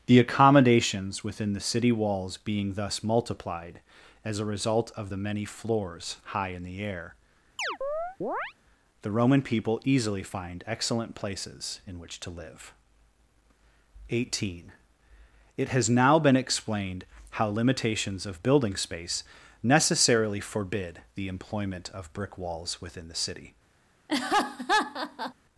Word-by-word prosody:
The 125 0 +10
accommodations 120 -7 +6
within 105 -1 -4
the 100 - -5
city 120 +4 +2
walls 100 -5 -2
being 100 -2 -3
thus 100 +1 -4
multiplied 105 -6 -3 0.5
as 110 -1 -4
a 110 - -3
result 110 +2 -1
of 105 -3 -9
the 100 - -7
many 105 +1 -4
floors 100 -6 -5
high 95 -1 -4
in 90 -1 -10
the 90 +3 -10
air, 90 -4 -8 1.9
the 110 - -5
Roman 120 +6 +5
people 115 -2 -1
easily 110 -8 +1
find 90 -3 -10
excellent 115 +1 -2
places 100 -3 -7
in 90 -3 -13
which 85 -2 -13
to - - -10
live. 85 0 -16 1.4
Eighteen. 105 -7 -3 0.8
It 135 - -2
has 125 -3 +2
now 130 +6 +7
been 140 -5 +6
explained 100 -7 -2 0.3
how 115 - 0
limitations 110 -4 0
of 90 -5 -11
building 125 -7 +3
space 85 -2 -3 0.4
necessarily 120 - +5
forbid 95 -4 -6
the 95 0 -6
employment 95 -1 -7
of 95 -5 -13
brick 100 -1 -9
walls 85 -1 -6
within 90 -1 -14
the 85 - -18
city. 80 - -4
105 Hz, 120 wpm, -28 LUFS, 95-115 Hz, 1.9 s, The